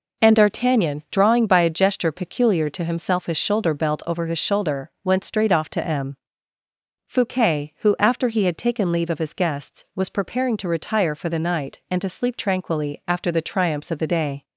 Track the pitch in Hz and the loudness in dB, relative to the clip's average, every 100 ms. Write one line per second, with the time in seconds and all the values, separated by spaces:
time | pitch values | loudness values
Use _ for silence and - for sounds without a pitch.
0 | _ _ 220 220 208 - 247 254 160 147 | _ _ 4 6 4 2 2 2 0 -2
1 | - 196 202 240 214 180 170 165 190 - | -4 2 4 4 4 4 4 2 0 2
2 | 165 - 180 - 240 175 151 - 165 170 | -2 -2 -10 0 2 2 0 -2 -4 -2
3 | - 180 - 160 - 214 185 147 156 151 | -2 -2 0 -2 0 0 0 0 0 0
4 | - 170 165 165 - 202 175 139 139 _ | -2 -4 -2 -2 0 0 0 -4 -8 _
5 | 185 190 - 214 214 165 160 - - 147 | 0 0 0 0 2 2 0 -4 -2 -2
6 | 135 139 _ _ _ _ _ _ _ _ | -4 -8 _ _ _ _ _ _ _ _
7 | _ - 240 254 208 151 147 _ 208 - | _ 0 0 2 2 0 -4 _ 0 2
8 | 214 220 240 220 185 180 240 240 180 170 | 2 2 -2 2 0 0 -2 0 0 0
9 | 170 165 156 - 175 143 - - - - | -2 -2 -4 -2 -2 -2 -8 -12 -12 -6
10 | 190 - - 247 262 220 175 165 - 220 | -4 -2 -4 -2 -2 -2 -2 -2 0 0
11 | 170 147 170 160 170 170 135 - _ 180 | 0 -2 -4 -2 0 -2 -4 -12 _ -2
12 | 190 - 247 - - 185 - 156 147 - | -2 -2 -2 -2 -2 -2 -2 -2 -2 -6
13 | - 175 175 165 - 196 175 147 - 147 | -4 -2 0 -2 -2 -2 0 -2 -4 -4
14 | 156 170 147 143 _ | -2 0 -2 -6 _